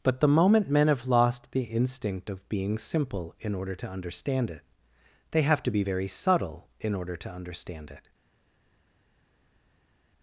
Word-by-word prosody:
But 130 -1 +2
the 150 - +5
moment 185 +7 +6
men 150 +1 +5
have 135 -5 +2
lost 120 -1 +3
the 130 - 0
instinct 115 -4 -2
of 95 0 -9
being 105 +1 -2
simple 110 - -2
in 105 -2 -4
order 95 0 -5
to - - -8
understand 95 +8 -2
it, 80 - -11 0.7
they 160 - +4
have 155 0 +3
to 125 - 0
be 105 -3 +1
very 95 -1 -1
subtle 95 - 0
in 105 -2 -2
order 90 -2 -5
to 85 - -9
understand 90 -3 -8
it. - - -18
110 Hz, 160 wpm, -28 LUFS, 95-130 Hz, 0.7 s, moment